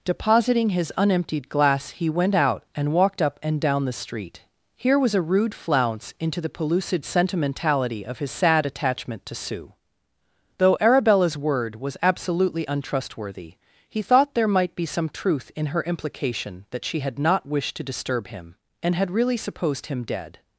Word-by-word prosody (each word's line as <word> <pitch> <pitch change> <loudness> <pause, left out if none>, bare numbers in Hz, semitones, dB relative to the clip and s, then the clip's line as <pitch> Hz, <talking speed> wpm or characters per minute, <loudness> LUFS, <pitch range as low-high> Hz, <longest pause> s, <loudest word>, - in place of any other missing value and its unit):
Depositing 225 +5 +3
his 175 -5 -1
unemptied 175 -8 +1
glass 140 -1 +2
he 165 -2 -2
went 175 +5 +1
out 190 - +3
and 145 +1 -1
walked 190 +2 +3
up 145 -2 +1
and 155 -1 -1
down 140 -2 +1
the 130 - -2
street. 105 -6 -8 0.3
Here 265 +2 +3
was 255 -6 +2
a 195 - +3
rude 195 +6 +1
flounce 125 -8 -1
into 165 +2 -2
the 160 - -3
pellucid 170 +1 -1
sentimentality 145 - 0
of 125 +5 -8
his 140 -2 -5
sad 160 -4 +4
attachment 130 -6 -4
to - - -8
Sue. - - -7 0.8
Though 185 0 +5
Arabella's 210 - +5
word 135 -7 -2
was 135 +4 -7
absolutely 180 -2 +1
untrustworthy, 110 - -5 0.3
he 215 - -4
thought 265 +6 +5
there 230 -2 +2
might 185 -3 +2
be 170 -1 -3
some 160 +1 -2
truth 155 -5 -2
in 155 0 -2
her 165 +3 -1
implication 125 - -5
that 125 -2 -6
she 160 - -2
had 135 0 -5
not 170 +6 +2
wished 145 -1 -3
to 155 - -6
disturb 125 -5 -4
him, 85 -5 -13 0.3
and 175 0 +1
had 190 -1 0
really 240 +4 +2
supposed 155 - -4
him 130 -5 -4
dead. - - -7
155 Hz, 170 wpm, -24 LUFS, 135-185 Hz, 0.8 s, Though